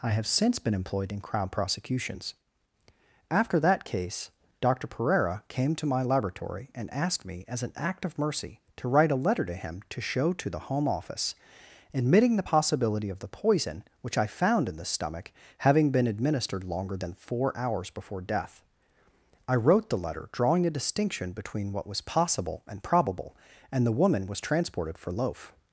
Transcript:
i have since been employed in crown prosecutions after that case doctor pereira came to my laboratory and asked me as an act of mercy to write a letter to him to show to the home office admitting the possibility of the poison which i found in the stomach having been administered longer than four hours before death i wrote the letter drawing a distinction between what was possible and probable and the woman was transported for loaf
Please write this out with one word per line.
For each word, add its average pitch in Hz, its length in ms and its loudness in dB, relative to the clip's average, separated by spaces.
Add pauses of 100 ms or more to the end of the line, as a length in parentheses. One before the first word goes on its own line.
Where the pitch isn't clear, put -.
i - 80 2
have 107 140 2
since 233 320 2
been 113 160 0
employed 98 380 -2
in 101 100 -8
crown 98 280 -4
prosecutions - 840 -4 (960)
after 185 300 2
that 170 240 4
case - 480 -4 (280)
doctor 127 280 2
pereira 117 600 0
came 139 280 0
to 151 120 -6
my 131 160 2
laboratory 127 720 -2
and 117 180 -8
asked 160 320 -2
me 90 220 -8
as 117 160 -4
an - 120 -6
act 170 300 -4
of 165 140 -6
mercy 147 420 -4 (160)
to - 100 -6
write 147 240 8
a 131 120 2
letter 185 200 2
to - 120 -4
him 90 340 -8
to - 100 -8
show 139 340 0
to 180 180 -6
the 80 180 -8
home 143 180 0
office - 460 -4 (600)
admitting 185 400 6
the 196 80 2
possibility 117 680 2
of 95 100 -6
the 104 100 -10
poison 160 540 0 (180)
which - 160 -4
i 110 100 4
found 185 400 2
in 82 100 -6
the 80 80 -10
stomach 85 460 -6 (280)
having 143 320 6
been 127 160 4
administered 113 560 -2
longer 92 340 -4
than 90 160 -6
four 123 440 -4
hours 113 320 -2
before 101 320 -10
death 98 420 -4 (840)
i 127 80 2
wrote 151 340 4
the 113 80 2
letter 82 360 -6
drawing 160 320 4
a 170 60 2
distinction 151 600 -4
between 101 420 -6
what 98 140 -4
was 98 140 -6
possible 95 680 -2
and 98 160 -10
probable 135 540 0 (340)
and 123 160 2
the 113 60 2
woman 117 340 2
was 101 120 -6
transported 95 580 -2
for - 140 -8
loaf 101 420 -4 (200)